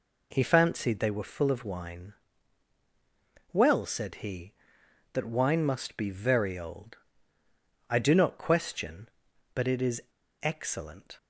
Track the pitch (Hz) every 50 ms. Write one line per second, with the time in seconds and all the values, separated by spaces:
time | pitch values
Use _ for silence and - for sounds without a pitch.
0 | _ _ _ _ _ _ - 135 127 - - 165 170 165 - - - 123 110 95
1 | 113 107 101 104 101 - - - 147 139 135 120 120 104 92 90 87 87 87 87
2 | 90 104 - _ _ _ _ _ _ _ _ _ _ _ _ _ _ _ _ _
3 | _ _ _ _ _ _ _ - _ _ - 175 233 302 - 127 95 - - -
4 | 110 95 - - - 104 95 87 85 98 _ _ _ _ _ _ _ _ _ _
5 | _ _ - 131 - 113 117 123 127 139 156 165 156 143 131 - - - - -
6 | 107 101 92 92 104 123 131 120 104 95 92 90 85 82 85 87 95 113 - -
7 | _ _ _ _ _ _ _ _ _ _ _ _ _ _ _ _ _ _ 120 120
8 | 104 135 160 190 175 - - - - - 165 170 - - - - - 78 80 87
9 | 110 - _ _ _ _ _ _ _ _ _ 127 123 127 131 120 127 127 117 117
10 | - _ _ _ _ _ _ _ - 151 160 _ - - - - 78 78 76 98
11 | _ _ - - _